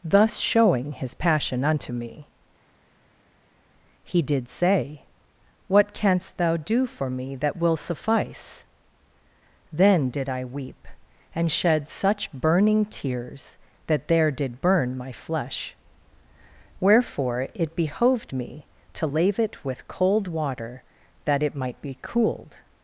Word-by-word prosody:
Thus 210 +6 +4
showing 170 - +3
His 130 -2 -5
Passion 150 -6 +1
unto 150 -4 0
me, 120 +5 -8 1.8
He 175 - +1
did 135 -4 -1
say," 175 -3 +1 0.6
What 205 +1 +5
canst 190 -3 +1
thou 170 -2 +2
do 225 - +1
for 135 - -5
Me 130 +2 -6
that 145 +5 -2
will 170 -1 +2
suffice?" 190 +8 -2 1.1
Then 175 -5 +5
did 135 +1 -4
I 130 0 -4
weep 130 +1 -10 0.5
and 165 -1 +1
shed 155 -3 +2
such 200 -1 0
burning 195 +10 +3
tears 130 - -7 0.3
that 155 -2 0
there 165 -2 +4
did 135 -3 -5
burn 175 -9 +2
my 130 0 -8
flesh, 135 0 -5 1.0
wherefore 140 - +3
it 165 -2 -3
behoved 220 - +1
me 130 +3 -7 0.3
to 160 - -2
lave 170 +8 +1
it 220 -9 -2
with 130 -2 -6
cold 195 +2 +1
water 130 -7 -5 0.4
that 145 0 +2
it 150 - -2
might 130 -3 -5
be 135 -3 -8
cooled. 235 -2 -2
155 Hz, 125 wpm, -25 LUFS, 130-185 Hz, 1.8 s, What